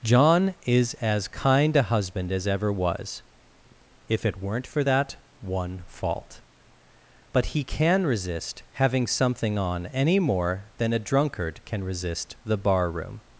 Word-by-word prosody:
John 160 Hz, +11 st, +6 dB
is 125 Hz, -1 st, +3 dB
as 105 Hz, -3 st, -1 dB
kind 140 Hz, +3 st, +3 dB
a 145 Hz, -, +7 dB
husband 95 Hz, -5 st, -2 dB
as 95 Hz, +1 st, -2 dB
ever 100 Hz, +1 st, +1 dB
was 90 Hz, -3 st, -3 dB, 0.9 s
if 110 Hz, 0 st, 0 dB
it 100 Hz, -3 st, -1 dB
weren't 110 Hz, +6 st, -4 dB
for 150 Hz, -2 st, -1 dB
that 135 Hz, 0 st, +2 dB, 0.3 s
one 95 Hz, -2 st, -5 dB
fault; -, -, -6 dB, 0.9 s
but 125 Hz, -, +2 dB
he 150 Hz, -2 st, -2 dB
can 170 Hz, +7 st, +2 dB
resist 90 Hz, -, -3 dB
having 130 Hz, -2 st, +2 dB
something 120 Hz, -5 st, +1 dB
on 90 Hz, -2 st, -2 dB
any 155 Hz, +9 st, +4 dB
more 95 Hz, -, 0 dB
than 115 Hz, -1 st, 0 dB
a 115 Hz, -, +1 dB
drunkard 110 Hz, -, -1 dB
can 105 Hz, -4 st, -5 dB
resist 90 Hz, -2 st, -5 dB
the 110 Hz, -1 st, +1 dB
bar 95 Hz, -3 st, +2 dB
room." 80 Hz, -1 st, -8 dB
110 Hz, 150 wpm, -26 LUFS, 95-135 Hz, 0.9 s, a